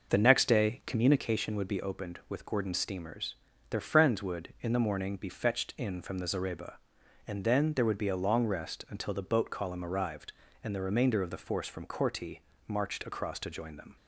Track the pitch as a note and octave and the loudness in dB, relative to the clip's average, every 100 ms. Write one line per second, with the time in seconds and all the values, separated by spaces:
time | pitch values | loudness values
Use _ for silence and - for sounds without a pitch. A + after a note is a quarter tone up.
0 | _ G2+ A2+ C3 - A2 G#2+ A#2 - A2 | _ 4 6 6 6 6 4 0 -4 2
1 | A#2+ D3 - A2 - G#2 F#2+ G2 G2 F#2+ | 4 4 2 -2 -2 -2 -2 -2 -2 -4
2 | F2+ F2 - F#2+ - G#2 G2 F2 - F#2+ | -8 -10 -8 -10 -2 -2 0 -4 -4 -6
3 | E2 - - - _ _ _ A2 - D#3 | -8 -8 -8 -10 _ _ _ -4 4 6
4 | D#3 G#2+ G2 F2 E2+ - A#2 A#2+ A2+ G2 | 6 4 -2 -4 -8 -6 -2 2 2 0
5 | F#2+ G2 F#2 - A#2+ - - - A2+ F2+ | -2 -4 -8 0 0 0 -8 -6 -6 -6
6 | - F#2+ F2+ F#2+ F#2 E2+ - - _ _ | -6 -4 -2 -2 -2 -4 -10 -14 _ _
7 | - - - G2+ G#2 C3 D#3 D3 A2+ G#2 | -20 -16 -8 -2 2 4 4 2 2 2
8 | G2+ F#2 F#2+ A#2 A#2 F2+ D#2+ - - G#2 | 0 2 2 4 2 0 -4 -10 -10 -6
9 | - G2 G2 A2+ - - F#2+ F2+ F2 F#2+ | -4 -4 2 0 0 -4 -4 -4 -2 -2
10 | F2 D2+ - - - - A#2+ G2 F#2+ G#2+ | -2 -6 -14 -20 -20 -10 -6 -2 0 2
11 | C3 G#2+ F2 F#2 - G2 - - E2+ - | 4 2 0 -6 -4 -4 -4 -10 -10 -2
12 | C3 - E2+ - _ _ - G#2 G2+ - | 0 0 -10 -12 _ _ -4 -2 -2 -4
13 | - - E2+ D#2 F2+ E2 D#2+ D2+ C2 - | -8 -4 -4 -4 -8 -8 -10 -12 -16 -20